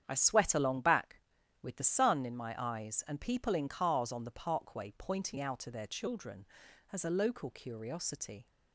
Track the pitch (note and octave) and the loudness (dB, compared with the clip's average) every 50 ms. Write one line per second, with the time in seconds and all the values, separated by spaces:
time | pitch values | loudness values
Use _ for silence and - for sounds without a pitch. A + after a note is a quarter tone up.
0 | _ - C#3 - - - - A3 F#3+ - - D#3 C#3 C3 C3 C3 B2+ E3+ D#3+ B2+ | _ -4 0 2 2 6 6 6 6 6 4 4 4 4 2 4 6 6 6 6
1 | - _ - - _ _ _ _ _ _ _ _ - B2+ - - C3 - - - | 4 _ -18 -20 _ _ _ _ _ _ _ _ -10 -10 -6 -2 -2 0 4 6
2 | C4 A#3+ F3 C#3+ B2+ A#2+ A#2+ B2 A#2 A2+ A2+ - B2+ A#2+ A#2 A2 A2 G#2+ - - | 6 6 6 4 0 -4 -4 -4 -4 -4 -4 -2 -2 -2 -2 -2 -4 -4 -6 -6
3 | - - D3 C#3+ - - B3 B3 - A#3+ F#3+ D#3+ C#3+ C#3 - - F#3 E3+ D#3 C3 | -4 -4 -6 -4 -2 -2 -2 -2 0 0 0 0 0 -2 -2 0 2 2 4 2
4 | A#2+ A#2 B2 A#2+ A#2 A#2 - - - E3+ D#3+ - - - - A2+ G2+ G#2 - _ | 2 0 -2 -6 -6 -8 -10 -6 -2 0 -2 -2 -2 -4 -8 -6 -6 -6 -10 _
5 | - - F#3+ F#3+ F#3+ - - C3+ C#3 C#3 C3 - - C3 A#2 A2+ G#2+ - - - | -4 -4 -2 -2 -2 -4 -4 -4 -4 -4 -4 -6 -8 -8 -8 -8 -8 -6 -6 -4
6 | - A#3+ B3 G#3+ - A#2 G2+ G2 G#2 _ - - - - - - _ _ - F#3 | -4 -4 -4 -4 -8 -10 -10 -12 -14 _ -20 -20 -20 -20 -20 -20 _ _ -8 -4
7 | - E3 F3 F#3+ G3+ A#3 A#3+ - - B2+ _ - - C3 A#2 A2 A2 A#2 D3 F3 | -2 0 0 2 2 0 0 -2 -8 -8 _ -10 -10 -10 -8 -8 -6 -6 -6 -4
8 | - - D3 - - - G#2 G2+ A#3 _ _ _ _ _ | -4 -6 -6 -6 -8 -10 -10 -14 -16 _ _ _ _ _